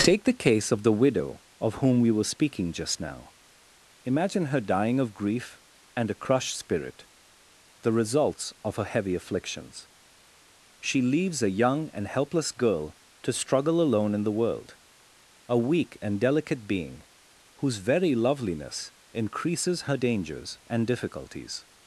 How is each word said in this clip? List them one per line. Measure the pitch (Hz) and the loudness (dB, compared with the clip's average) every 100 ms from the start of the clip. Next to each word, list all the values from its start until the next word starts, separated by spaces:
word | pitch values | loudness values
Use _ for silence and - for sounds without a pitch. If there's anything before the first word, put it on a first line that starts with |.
Take | - 208 | 6 4
the | - 247 | 2 2
case | 147 110 - | 4 4 2
of | 110 | 2
the | 113 104 | 4 6
widow | 139 101 69 - - - | 4 4 -4 -8 -20 -4
of | 113 | -4
whom | - 131 123 | 2 4 6
we | 117 | 4
were | 107 104 | 4 0
speaking | - 151 - 87 | 0 -2 -2 -4
just | 80 80 - | -4 -6 -6
now, | 76 65 - - - - - - - - | -6 -10 -18 -20 -20 -20 -20 -20 -20 -12
imagine | - 139 190 202 | -2 0 0 -2
her | 151 139 | 0 -2
dying | 101 95 110 131 | 0 2 2 2
of | 123 | 0
grief | - 101 117 - - - - - | -2 -2 -2 -6 -18 -20 -20 -10
and | - 110 | -4 -2
a | |
crushed | 101 - 131 - - | -4 2 0 0 -8
spirit, | - 87 64 - - - - - - - - - | -2 -2 -2 -12 -20 -20 -20 -20 -20 -20 -20 -4
the | 120 | 0
results | 113 107 139 123 - - - | 2 2 2 2 -2 -12 -8
of | 107 107 | -6 -4
her | 104 | -2
heavy | 120 98 | -2 -2
afflictions; | 87 - 95 - - 82 - - - - - - - - - - - | -4 -2 -4 -4 -12 -14 -20 -20 -20 -20 -20 -20 -20 -20 -20 -20 -10
she | - 139 | -2 0
leaves | 127 147 190 151 | 2 2 0 0
a | 107 | 0
young | 95 120 143 156 | 2 2 2 -4
and | - 101 | -8 -4
helpless | 127 143 170 147 | -2 -2 -2 -4
girl | - 120 85 76 - - - | 0 0 2 -4 -12 -20 -8
to | - | -6
struggle | 120 - 135 147 165 | -4 0 0 2 2
alone | 160 107 104 | 2 2 2
in | 104 | 0
the | 104 107 | 0 0
world, | 113 60 - - - _ - - - - - | 0 -2 -10 -20 -20 _ -20 -20 -20 -20 -2
a | 120 | 0
weak | 120 170 123 - | 2 0 -2 -6
and | 107 101 | -4 0
delicate | 120 151 - 139 104 | 2 0 -2 -8 -2
being, | 98 71 64 - - - - - - | -4 -4 -12 -20 -20 -20 -20 -20 -4
whose | 139 107 | -4 -2
very | 92 160 180 120 | 0 2 2 2
loveliness | 123 143 110 80 67 - - - - | 2 0 -2 -4 -8 -10 -12 -18 -10
increases | 113 107 - 165 170 - 175 | -6 -4 -4 -4 -2 -2 -4
her | - 139 | -4 -2
dangers | 123 110 80 65 - - - | 0 0 -4 -10 -12 -16 -4
and | 117 113 | -2 0
difficulties. | 123 - 78 65 - 58 - - - | -2 -4 -8 -12 -14 -12 -14 -16 -20